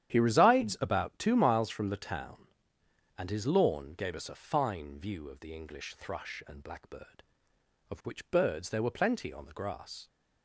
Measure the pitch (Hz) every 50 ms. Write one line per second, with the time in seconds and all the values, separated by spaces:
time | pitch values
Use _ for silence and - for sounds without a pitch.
0 | _ _ - 117 117 117 107 135 180 226 247 262 240 214 185 - - 98 104 92
1 | 87 - _ _ - 214 240 240 180 131 113 113 113 101 - - 107 98 98 -
2 | - - 95 76 65 - - - - _ _ _ _ _ _ _ _ _ _ _
3 | _ _ _ - 92 92 104 107 98 135 175 196 180 113 80 73 69 69 78 -
4 | 101 92 82 80 - - - - - - - 147 139 117 98 85 73 73 71 73
5 | 82 104 101 82 73 71 67 73 - 78 80 80 80 76 76 69 - - - -
6 | - - 92 - - - - - - - 78 69 71 - 85 85 - _ - 67
7 | - - _ - _ _ _ _ _ _ _ _ _ _ _ _ _ _ - -
8 | _ 120 120 - - _ - 170 175 110 80 78 92 - - 110 113 120 - -
9 | 175 226 254 - - 76 65 71 71 - 78 - 98 101 87 - - - - -
10 | - _ _ _ _ _ _ _